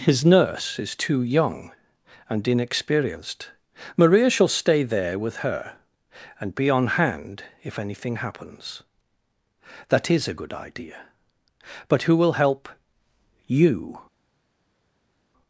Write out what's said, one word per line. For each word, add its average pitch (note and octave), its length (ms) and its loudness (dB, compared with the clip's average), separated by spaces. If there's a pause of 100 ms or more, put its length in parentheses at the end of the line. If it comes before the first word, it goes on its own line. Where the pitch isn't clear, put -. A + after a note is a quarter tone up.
His C#3 240 2
nurse E3 540 4
is - 160 -8
too C3+ 300 -2
young A#2+ 500 -2 (560)
and G#2+ 180 -2
inexperienced. B2 1000 -4 (480)
Maria F#3+ 320 6
shall G3 180 4
stay D3+ 380 0
there G2 340 -2
with A2 180 -4
her, F#2 380 -6 (640)
and G2 160 -8
be C#3 160 0
on B2+ 240 0
hand G2 480 -4 (220)
if B2 120 -10
anything G#2+ 380 -8
happens." - 680 -12 (1040)
"That - 220 0
is E3 160 0
a F2 100 -8
good D2+ 180 -12
idea, - 520 -16 (840)
but C#3+ 240 2
who E3 60 4
will E3+ 160 2
help C#3 340 0 (800)
YOU?" C3 540 0 (1500)